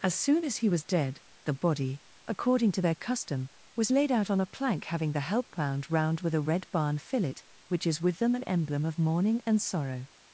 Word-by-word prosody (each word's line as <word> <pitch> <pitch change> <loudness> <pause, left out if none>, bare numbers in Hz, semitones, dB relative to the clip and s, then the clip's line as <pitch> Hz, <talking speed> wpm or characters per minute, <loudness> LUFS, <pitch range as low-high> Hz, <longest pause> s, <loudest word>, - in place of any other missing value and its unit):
As 185 -2 +2
soon 295 - +3
as 280 -8 -1
he 225 - +2
was 170 -6 +1
dead, 150 -7 0 0.2
the 150 - -1
body, 140 -2 -1 0.2
according 235 0 +2
to 190 - -1
their 175 -3 +3
custom, 155 - -3 0.3
was 225 +1 +2
laid 275 +2 +4
out 215 -5 +2
on 195 -1 +3
a - - +1
plank, 230 - -2
having 160 -2 -2
the 150 - -1
help 215 - -2
bound 140 -2 -2
round 160 0 +2
with 165 -2 -1
a 155 - +2
red 160 +5 -1
barn 150 -3 +1
fillet, 170 - -2 0.3
which 175 -2 0
is 160 -1 +1
with 180 0 +1
them 235 +1 +3
an 250 - -4
emblem 155 - 0
of 160 +1 -3
mourning 175 +9 +2
and 220 -2 +3
sorrow. 135 -9 -3
170 Hz, 220 wpm, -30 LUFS, 150-220 Hz, 0.3 s, laid